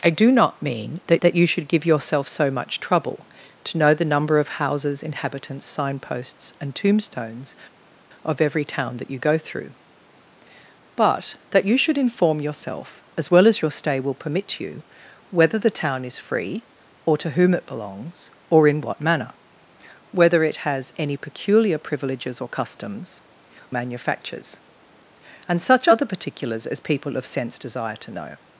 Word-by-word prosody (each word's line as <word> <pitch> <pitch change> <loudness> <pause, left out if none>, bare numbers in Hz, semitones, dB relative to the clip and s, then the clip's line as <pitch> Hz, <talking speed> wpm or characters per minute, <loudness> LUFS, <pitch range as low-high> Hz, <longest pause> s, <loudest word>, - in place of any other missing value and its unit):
I 170 - +7
do 215 +9 +5
not 240 -4 +4
mean 145 - -6
that 165 - +4
that 175 +1 +4
you 175 0 +5
should 160 -2 0
give 165 0 +1
yourself 150 -3 +2
so 145 -1 +1
much 125 - -4
trouble, - - -1 0.4
to - - -4
know 150 -1 +6
the 170 - -1
number 150 +1 +2
of 150 -1 +2
houses, 145 -1 -2
inhabitants, 140 -2 -7
signposts, 135 -3 -5
and 140 -2 -8
tombstones, 135 - -1 0.7
of 155 -3 -3
every 150 -1 +1
town 135 -4 -5
that - - -11
you 135 - -7
go 150 +4 +2
through; 155 - -10 1.2
but - - +1
that 195 0 +4
you 215 +5 +3
should 295 +2 +3
inform 185 - +2
yourself, 150 0 -5
as 180 - -2
well 180 +5 +9
as 225 - +4
your 155 -1 0
stay 145 -2 0
will 135 +1 -3
permit 165 +8 -4
you, - - -10 0.5
whether 170 +4 +4
the 230 +1 +3
town 135 -9 -2
is 125 - -6
free, - - -5 0.4
or 155 -2 +3
to 160 +2 -1
whom 180 +3 +4
it 175 - -1
belongs, 105 - -6 0.2
or 160 -2 +7
in 150 +1 +2
what - - -7
manner: 165 +2 0 0.8
whether 170 -3 +5
it 155 - 0
has 135 -3 -2
any 145 -3 -3
peculiar 200 +3 +2
privileges 130 -5 -6
or - - -7
customs; - - -6 0.5
manufactures; 120 0 -5 0.9
and 175 -1 0
such 255 +3 +5
other 225 +5 +7
particulars 115 - -4
as - - -3
people 145 -2 -3
of 130 - -3
sense 120 -2 -2
desire 115 -4 -5
to - - -7
know. - - -11
150 Hz, 165 wpm, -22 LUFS, 135-175 Hz, 1.2 s, well